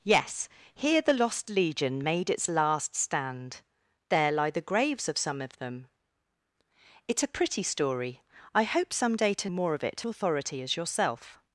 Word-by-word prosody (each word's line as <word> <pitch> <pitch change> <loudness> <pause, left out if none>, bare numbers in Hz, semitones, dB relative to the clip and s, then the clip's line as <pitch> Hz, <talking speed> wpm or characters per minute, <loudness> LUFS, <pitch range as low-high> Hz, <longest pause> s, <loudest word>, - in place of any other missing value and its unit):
"Yes, - - +3 0.2
here 315 +3 +3
the 295 -1 +5
lost 235 -4 0
legion 155 -9 0
made 170 +6 0
its - - +1
last 155 -3 +1
stand. 130 -2 -2 0.5
There 150 -1 +4
lie 150 0 +1
the 170 +2 -4
graves 235 - +1
of 155 - -1
some 140 -3 -1
of 130 0 -11
them. 125 -1 -10 1.2
It's 235 +3 +1
a 285 - +1
pretty 335 - -1
story; 130 -6 -2 0.3
I 215 +1 +6
hope 340 +10 0
some 235 -2 +2
day 215 -2 +3
to 200 0 -4
more 180 -3 -1
of 145 - -7
it - - -3
authority 160 - -2
as 130 +3 -1
yourself." 165 -8 -2
160 Hz, 165 wpm, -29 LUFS, 140-220 Hz, 1.2 s, I